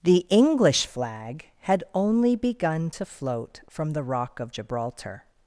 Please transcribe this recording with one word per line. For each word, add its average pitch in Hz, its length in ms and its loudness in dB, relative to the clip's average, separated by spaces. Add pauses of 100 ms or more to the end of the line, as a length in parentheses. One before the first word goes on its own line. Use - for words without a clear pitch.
The 180 260 4
English 233 580 4
flag 117 580 -10 (160)
had 190 220 0 (100)
only 226 420 2
begun 170 540 -2
to - 140 -10
float 123 640 -8
from 156 240 -6
the 147 120 -4
Rock 123 360 -6
of 117 140 -8
Gibraltar. 117 720 -8 (240)